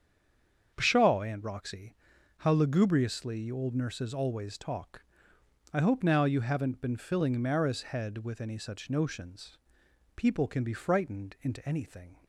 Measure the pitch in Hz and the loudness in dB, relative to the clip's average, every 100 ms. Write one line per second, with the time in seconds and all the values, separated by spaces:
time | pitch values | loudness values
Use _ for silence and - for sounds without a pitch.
0 | _ _ _ _ _ _ _ - - 247 | _ _ _ _ _ _ _ -2 2 6
1 | 214 104 107 107 107 101 - 92 107 _ | 6 6 -2 -6 -6 -8 -10 -14 -16 _
2 | _ _ _ _ 156 156 147 156 208 156 | _ _ _ _ 2 4 4 6 6 6
3 | 120 - 123 113 113 127 131 123 123 - | 2 -2 -6 -6 -6 -4 -2 0 -2 -4
4 | 123 139 135 113 101 - - 113 95 - | -6 -2 -2 -2 -8 -10 -8 -8 -8 -20
5 | _ _ _ _ _ _ _ 151 170 254 | _ _ _ _ _ _ _ 2 2 4
6 | 175 151 143 139 120 143 135 123 127 117 | 4 4 4 2 0 0 -2 -2 -4 -4
7 | - 180 143 120 127 151 151 120 - 127 | -2 0 2 0 0 2 2 -2 -6 -4
8 | 110 110 113 113 113 110 - 101 - 139 | -4 -6 -8 -6 -6 -6 -8 -10 -4 -2
9 | 156 - 87 95 - - _ _ _ _ | 0 -4 -12 -16 -20 -20 _ _ _ _
10 | _ - 240 - 131 139 117 110 - 190 | _ 0 0 2 0 0 -2 -4 2 2
11 | 170 98 98 - 131 107 135 156 107 95 | 2 -8 -10 -6 -6 -4 -4 -4 -6 -16
12 | 87 92 | -20 -20